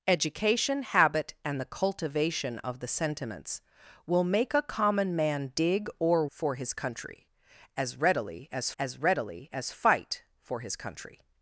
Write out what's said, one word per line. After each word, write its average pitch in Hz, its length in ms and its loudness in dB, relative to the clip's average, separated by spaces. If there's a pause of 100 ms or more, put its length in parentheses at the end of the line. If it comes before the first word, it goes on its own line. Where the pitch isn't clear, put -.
Education, 220 760 2
habit, 160 520 4 (100)
and 143 160 -2
the 127 40 -2
cultivation 151 920 -2
of 127 200 -6
the 131 80 -8
sentiments, 135 720 -4 (440)
will 175 180 2
make 202 300 2
a 294 80 4
common 202 540 0
man 147 400 0
dig 185 320 2 (120)
or 165 280 4
for 143 280 -2
his 123 180 -6
country, - 560 -8 (480)
as 123 200 -4
readily 127 540 0
as 127 280 -4
as 131 200 -4
readily 131 540 0
as 131 200 -6
fight - 540 2 (140)
for 120 220 -6
his 113 160 -8
country. - 440 -12 (220)